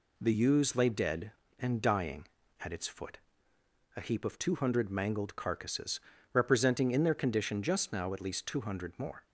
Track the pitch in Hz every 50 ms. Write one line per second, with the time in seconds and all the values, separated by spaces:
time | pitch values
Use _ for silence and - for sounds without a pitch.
0 | _ _ _ _ 104 113 110 107 117 131 143 147 143 131 - 120 123 123 104 101
1 | 101 80 78 85 92 107 - _ _ _ _ - 127 123 123 113 107 120 104 98
2 | 87 76 67 73 80 - _ _ _ _ _ _ - 85 85 82 - - - -
3 | - - - - _ _ _ _ _ _ _ _ _ _ _ _ _ _ _ 117
4 | - - 117 104 - 104 - _ - 175 180 - 139 123 117 120 117 95 98 98
5 | 98 104 107 104 101 101 - - - 92 85 - - - - - - - - -
6 | _ - - _ _ _ _ 127 120 - 135 110 120 131 123 - 135 127 120 139
7 | 160 165 151 - - 127 107 110 101 - 107 101 98 151 185 196 - - - 98
8 | 90 92 98 95 92 95 95 - - - - 143 104 107 98 90 87 85 - -
9 | 127 156 - - _ _